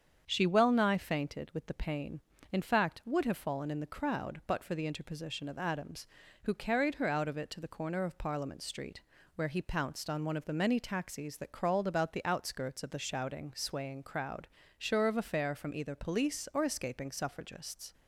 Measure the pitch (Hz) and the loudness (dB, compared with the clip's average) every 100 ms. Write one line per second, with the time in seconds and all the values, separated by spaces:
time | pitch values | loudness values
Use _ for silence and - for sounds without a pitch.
0 | _ _ - - 185 202 240 240 208 196 | _ _ -4 4 6 8 8 8 6 4
1 | - 151 143 - 147 156 - - - 147 | 2 0 0 -4 -6 -6 -6 -4 -2 -2
2 | 139 151 _ - - 190 - 226 170 - | -4 -8 _ -20 -2 -2 4 4 4 -2
3 | 233 320 262 185 - 139 147 151 151 - | 0 2 2 0 0 -2 -2 -2 -4 -2
4 | 294 220 - 156 - 180 - 160 156 151 | 0 0 -2 -8 -2 -2 0 -2 -2 -4
5 | 147 151 160 - 143 139 180 147 - 160 | -6 -8 -6 -6 -6 -2 -2 -2 -4 -12
6 | - - - - - 196 - 240 285 294 | -14 -20 -20 -6 -4 -2 2 2 2 2
7 | 214 147 151 147 151 - 160 - 160 180 | 2 2 0 -2 -6 -8 -10 -6 -2 0
8 | 185 - 160 147 139 - - - 139 - | -2 -2 -2 0 -2 -6 -8 -8 -8 -12
9 | _ - - - 156 165 - 175 139 - | _ -20 -14 -2 0 0 0 0 0 -2
10 | - 151 156 156 147 156 208 247 - 190 | -2 0 0 -2 -2 2 4 2 2 -4
11 | 175 - 147 - - - 175 190 190 165 | -4 -8 -8 -8 -12 0 2 4 4 2
12 | 160 - 175 175 - - 131 - 143 143 | 2 0 0 0 -2 -4 -6 -4 -8 -6
13 | - 135 131 147 147 - - 147 139 135 | -4 -2 -4 -4 -8 -6 -4 -4 -6 -8
14 | 139 160 135 - - - - _ - 220 | -6 -4 -4 -6 -10 -20 -20 _ 2 4
15 | 220 220 - 156 143 143 147 147 143 139 | 6 2 0 0 0 -2 -4 -4 -4 -4
16 | - 185 294 - - 277 302 - 127 127 | 0 2 2 0 -2 2 2 0 -4 -4
17 | 139 - 147 - - - - - - _ | -6 -4 -4 -4 -12 -10 -12 -10 -14 _